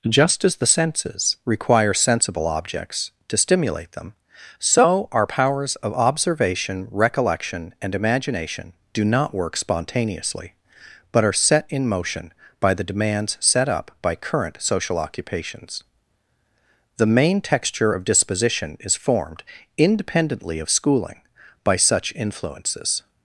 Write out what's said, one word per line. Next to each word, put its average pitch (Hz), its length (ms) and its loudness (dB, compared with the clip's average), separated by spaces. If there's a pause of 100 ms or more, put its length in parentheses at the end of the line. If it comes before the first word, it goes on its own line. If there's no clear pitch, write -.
Just 135 360 4
as 185 120 2
the - 100 -4
senses - 800 0
require 110 480 4
sensible 92 540 2
objects - 640 -6 (160)
to - 100 -2
stimulate 98 540 0
them, - 220 -14 (440)
so 190 540 2
our 110 140 4
powers 139 540 0
of - 180 -4
observation, 117 960 0
recollection, 95 920 -2
and 95 140 -4
imagination 110 800 -4 (200)
do 107 100 0
not 120 300 2
work 90 240 -2
spontaneously, - 960 -4 (580)
but 110 140 4
are 101 80 2
set - 360 2
in 135 180 -2
motion 87 460 -4 (260)
by 95 140 4
the 92 100 -2
demands 104 560 -2
set 127 300 2
up - 200 -4 (120)
by 85 140 0
current 98 440 -4
social 92 380 -2
occupations. - 840 -8 (1120)
The 113 80 6
main 147 340 4
texture - 540 0
of 95 100 -6
disposition 95 760 0
is - 140 -2
formed, 82 480 -2 (340)
independently 156 840 0
of 78 100 -6
schooling, - 520 0 (420)
by 95 140 4
such - 380 2
influences. - 920 -6 (180)